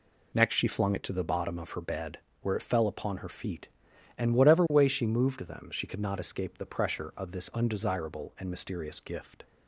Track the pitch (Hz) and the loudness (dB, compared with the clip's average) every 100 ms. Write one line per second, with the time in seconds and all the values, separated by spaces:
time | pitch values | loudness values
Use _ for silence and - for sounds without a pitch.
0 | _ _ _ 117 113 - - - 101 101 | _ _ _ 2 2 2 0 2 2 2
1 | - 92 80 87 85 87 82 - 85 78 | 0 -2 0 0 0 -4 -6 -6 -4 -4
2 | 80 78 _ _ 98 95 - 120 107 - | -6 -10 _ _ -2 -2 2 2 2 0
3 | 104 95 - - 107 82 - _ _ - | -6 -4 -8 -8 -6 -6 -12 _ _ -20
4 | - - 120 117 135 160 170 147 139 - | -20 -2 2 6 8 8 6 6 4 2
5 | 110 113 131 131 85 80 78 - - 104 | 0 2 0 -2 -10 -10 -10 -10 -6 -4
6 | 101 98 - - 92 - 95 - 101 - | -2 -2 -2 -2 -6 -6 -8 -2 -2 -2
7 | 78 - 92 90 - 117 117 107 107 92 | -8 -8 -8 -4 -4 0 0 0 0 -2
8 | 80 78 73 - 92 90 - 90 76 - | -4 -8 -10 -8 -6 -4 -4 -4 -4 -8
9 | - 82 - - - _ | -8 -8 -8 -20 -20 _